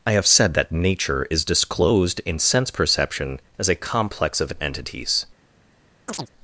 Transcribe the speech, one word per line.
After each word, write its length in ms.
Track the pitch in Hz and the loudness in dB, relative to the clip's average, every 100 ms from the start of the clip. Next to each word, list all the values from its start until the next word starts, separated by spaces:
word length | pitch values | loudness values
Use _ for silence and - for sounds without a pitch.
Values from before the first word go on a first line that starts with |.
I 100 | - | 2
have 120 | 104 | 2
said 300 | - - 107 | 4 4 4
that 160 | 76 69 | 2 0
nature 560 | 80 90 92 - 67 65 | 0 0 0 -2 -2 0
is 140 | 78 | -2
disclosed 760 | - 85 - - 107 110 87 - | 0 0 0 2 4 4 2 -2
in 140 | - 82 | -6 -2
sense 320 | - 127 131 | 2 2 0
perception 720 | - 80 - 69 - 69 67 _ - | 0 0 2 0 -2 -6 -8 _ -4
as 80 | 95 | -2
a 80 | |
complex 640 | 87 - 117 107 - 82 - | 0 0 -2 -2 -2 -2 -2
of 140 | 76 67 | -4 -4
entities. 640 | 73 67 64 - - - - _ _ _ _ _ _ _ - - 127 _ | -6 -6 -10 -10 -4 -4 -6 _ _ _ _ _ _ _ -10 -8 -10 _